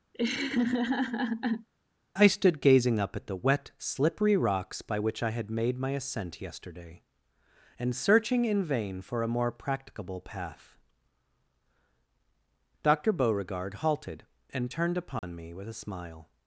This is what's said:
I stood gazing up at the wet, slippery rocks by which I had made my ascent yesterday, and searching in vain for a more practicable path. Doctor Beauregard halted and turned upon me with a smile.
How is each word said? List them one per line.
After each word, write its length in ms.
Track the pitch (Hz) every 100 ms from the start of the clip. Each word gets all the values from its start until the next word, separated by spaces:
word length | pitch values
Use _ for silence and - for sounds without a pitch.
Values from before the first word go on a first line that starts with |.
| _ - 233 - 269 226 240 254 240 254 254 233 240 226 247 226 - _ _ _ _ -
I 100 | 202
stood 340 | - 190 156
gazing 360 | 139 131 120 110
up 160 | 98
at 120 | - -
the 100 | 95
wet, 360 | 120 143 - _
slippery 600 | - - 151 - 208 196
rocks 440 | 113 95 90 -
by 180 | - 107
which 240 | 107 -
I 80 | 113
had 200 | 117 104
made 260 | 113 117 127
my 140 | 131
ascent 500 | 139 - 113 92 -
yesterday, 640 | 90 - 92 85 85 82 _ _ _ _ _ _ _ -
and 160 | 123
searching 520 | 123 - 220 226 247
in 180 | 240 202
vain 380 | 165 131 101 92
for 200 | - 120
a 80 | 117
more 220 | 120 120
practicable 720 | - - 135 - - 92 92
path. 560 | - 101 87 - - _ _ _ _ _ _ _ _ _ _ _ _ _ _ _ _ _ _ _ _ _
Doctor 280 | 151 151 220
Beauregard 640 | 175 120 101 92 92 95
halted 480 | - 160 151 - 80 - _ _
and 180 | 127 123
turned 300 | - 170 175
upon 360 | 170 123 90
me 200 | 85 82
with 120 | 87 104
a 60 |
smile. 560 | 110 - 90 85 80 78 _